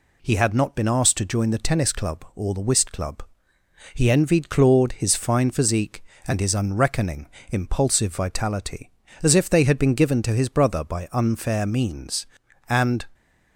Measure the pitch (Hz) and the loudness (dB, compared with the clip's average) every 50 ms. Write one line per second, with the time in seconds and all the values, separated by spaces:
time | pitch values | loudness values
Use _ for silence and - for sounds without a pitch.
0 | _ _ _ _ - - 117 92 117 110 101 123 139 139 _ - 107 110 117 131 | _ _ _ _ -2 0 2 2 2 2 2 0 0 0 _ -2 0 0 2 0
1 | 123 - - - 107 95 - 117 113 110 110 110 - - 160 165 139 - - - | 0 -2 -4 -6 -6 -2 -2 0 0 0 -2 0 0 0 0 2 0 -2 -4 -4
2 | 107 87 80 - - - _ - 104 98 98 95 95 117 131 - - - - - | -6 -6 -6 -8 -14 -20 _ -6 -6 -4 -4 -2 -2 0 0 0 0 -2 -6 -8
3 | 82 73 - - - - - _ _ _ _ _ _ _ _ _ - - - - | -8 -8 -8 -12 -16 -18 -18 _ _ _ _ _ _ _ _ _ -20 -14 -2 0
4 | 127 117 120 143 156 143 170 170 147 - - - 135 131 131 131 127 123 - - | 2 4 4 4 4 2 2 0 0 -2 2 4 6 6 6 6 4 2 -2 -4
5 | 113 98 - - - - 117 123 127 127 - - 131 110 113 110 107 - - - | -2 -2 -2 -2 0 0 0 2 0 0 0 0 0 2 0 0 -2 -4 -8 -18
6 | - - - - - - - 95 101 95 98 104 101 98 98 104 135 139 - - | -20 -20 -20 -12 -4 -4 -2 0 0 0 0 0 0 -2 2 0 0 0 2 -2
7 | 107 90 73 73 73 - - - - - - 98 87 - - - 139 131 - - | -4 -4 -4 -8 -12 -16 -20 -20 -10 -6 -6 -4 -2 -2 0 0 2 0 2 0
8 | 113 95 - - 95 92 - - 113 107 104 101 - - - - - _ _ _ | -2 -2 -2 -4 -6 -4 -4 -4 -4 -4 -4 -6 -8 -8 -12 -12 -16 _ _ _
9 | _ _ - - - 156 139 143 - - 180 170 143 127 147 139 139 135 127 123 | _ _ -12 0 2 4 4 4 2 4 2 2 4 4 2 2 2 0 4 2
10 | 156 139 143 120 110 120 110 120 135 123 _ 147 143 120 - 80 78 - 90 87 | 2 2 2 0 0 0 0 0 -2 0 _ 2 2 2 2 -4 -6 -4 -6 -8
11 | 90 - - 123 117 113 113 - - 120 110 107 104 101 110 127 127 104 76 69 | -6 -4 -2 0 0 0 -2 -2 -4 -4 -2 -2 -2 -2 0 0 -2 -2 -4 -8
12 | 64 - - - - - _ _ _ _ _ _ _ - 120 123 123 123 123 113 | -10 -8 -8 -8 -8 -10 _ _ _ _ _ _ _ -2 0 2 2 2 0 -2
13 | - - - _ _ _ _ _ _ _ _ | -4 -10 -18 _ _ _ _ _ _ _ _